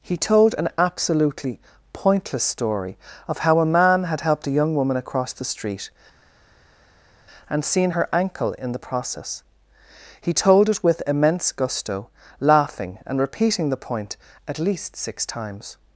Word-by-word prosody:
He 175 - -4
told 215 +4 +5
an 165 +2 -1
absolutely 155 - 0 0.3
pointless 195 -10 0
story 105 -5 -2 0.3
of - - -4
how 160 0 +4
a 165 - +3
man 180 +3 +5
had 155 -3 -3
helped 150 -2 0
a - - -1
young 150 +3 +1
woman 135 -2 +1
across 130 0 -4
the 130 - -9
street, 105 -5 -5 1.6
and 150 0 -2
seen 185 -1 +2
her 170 -1 -1
ankle 180 +2 -1
in 125 -2 -7
the 125 - -6
process. 125 -1 -6 0.8
He 170 - -1
told 195 +4 +6
it 215 - 0
with 170 -1 +2
immense 150 +4 +2
gusto, 110 -7 -4 0.3
laughing 145 -11 +3
and 135 +1 -3
repeating 170 +4 0
the 135 - -1
point 105 -4 -7 0.3
at 145 +1 -7
least 185 +1 -3
six - - -4
times. 105 -3 -9
150 Hz, 150 wpm, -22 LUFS, 130-175 Hz, 1.6 s, told